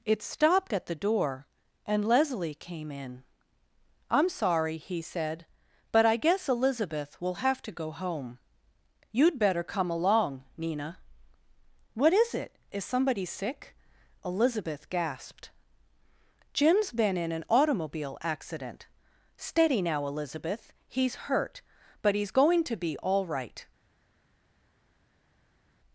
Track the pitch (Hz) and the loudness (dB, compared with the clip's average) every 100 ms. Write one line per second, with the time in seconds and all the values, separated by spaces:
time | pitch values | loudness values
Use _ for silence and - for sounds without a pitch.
0 | - 214 - - 311 370 - 202 - 160 | 0 -2 -2 0 4 4 2 -4 -4 -4
1 | 202 220 147 131 - _ _ _ - 208 | 0 2 0 -2 -12 _ _ _ -2 0
2 | 208 247 302 233 165 147 - 165 151 143 | 4 4 4 0 -4 -6 -10 -8 -8 -8
3 | 131 127 _ _ _ _ _ _ _ _ | -10 -12 _ _ _ _ _ _ _ _
4 | _ 254 359 - 196 165 160 160 - 175 | _ 2 2 0 2 2 0 -4 -6 -6
5 | 160 175 156 165 - _ _ _ _ 226 | -4 -4 -4 -6 -12 _ _ _ _ 4
6 | 220 226 302 370 - 240 262 226 180 151 | 4 4 2 2 0 2 2 0 -2 -4
7 | 143 - 180 180 262 262 - 170 160 151 | -6 -4 -4 0 -2 -2 -8 -8 -8 -4
8 | 185 160 127 123 _ _ _ _ _ _ | -4 -4 -6 -12 _ _ _ _ _ _
9 | _ 220 330 294 202 175 175 208 180 170 | _ 4 4 4 2 2 -2 -2 0 2
10 | 180 226 165 135 - - 165 151 147 180 | 4 4 2 -4 -14 -6 -4 -4 -6 -10
11 | - - - _ _ - - - _ 220 | -20 -20 -20 _ _ -20 -20 -20 _ 2
12 | 294 381 466 185 120 _ _ 202 - 254 | 4 6 2 0 -6 _ _ -8 -2 0
13 | 269 214 180 - 202 - - _ - _ | 2 0 -4 -4 -6 -6 -16 _ -20 _
14 | _ _ 180 185 247 220 160 147 - 175 | _ _ -6 0 0 0 -6 -8 -4 -2
15 | 165 131 - - - _ _ _ _ _ | -2 -6 -14 -20 -20 _ _ _ _ _
16 | _ _ _ _ _ - 294 381 403 226 | _ _ _ _ _ 2 4 4 2 0
17 | 214 185 165 160 - 233 302 220 156 156 | 0 0 -2 -4 2 2 4 0 -2 -6
18 | 143 127 165 151 - 160 127 - - _ | -6 -6 -6 -6 -8 -8 -8 -12 -20 _
19 | _ _ _ _ - - 320 240 175 151 | _ _ _ _ -4 2 2 2 0 -2
20 | 143 147 147 156 160 208 - _ _ 254 | -2 -4 -6 -6 -6 -6 -10 _ _ -2
21 | 254 - - 247 - - _ _ - _ | -2 -2 -2 -2 -2 -10 _ _ -20 _
22 | 208 202 202 - 302 349 - 202 165 147 | 0 0 0 4 4 4 0 -4 -4 -4
23 | 185 196 180 139 123 - - _ _ _ | 0 0 0 -4 -6 -14 -20 _ _ _
24 | _ _ _ _ _ _ _ _ _ _ | _ _ _ _ _ _ _ _ _ _
25 | _ _ _ _ _ _ _ _ _ | _ _ _ _ _ _ _ _ _